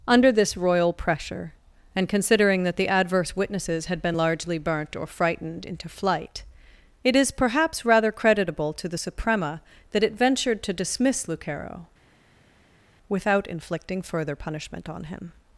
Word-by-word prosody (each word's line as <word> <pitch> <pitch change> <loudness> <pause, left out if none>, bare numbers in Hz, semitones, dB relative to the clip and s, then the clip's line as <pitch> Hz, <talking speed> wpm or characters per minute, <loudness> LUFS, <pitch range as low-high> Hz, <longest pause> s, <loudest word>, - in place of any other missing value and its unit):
Under 245 +2 +8
this 215 -4 +2
royal 175 -1 +3
pressure, 165 -1 -4 0.4
and 190 -2 0
considering 200 -2 +4
that 175 -1 -1
the 190 - +1
adverse 185 -3 +1
witnesses 185 -5 -3
had 180 -1 -4
been 170 0 -1
largely 165 +1 0
burnt 155 -1 -4
or - - -7
frightened 165 -1 -3
into 170 -3 -11
flight, 190 +2 -3 0.6
it 255 +1 +4
is 275 -1 +5
perhaps 280 +3 +1
rather 225 -1 +6
creditable 185 -9 +1
to 180 - -8
the 170 -1 -6
Suprema 180 -3 -2 0.3
that 210 0 +2
it 215 -1 +1
ventured 250 -3 +2
to 200 - -3
dismiss 240 +9 0
Lucero, 160 +1 -9 1.2
without 200 0 +1
inflicting 170 +3 -7
further 155 -4 -5
punishment 155 +1 -10
on 160 +3 -11
him. 170 0 -13
180 Hz, 145 wpm, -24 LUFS, 165-210 Hz, 1.2 s, Under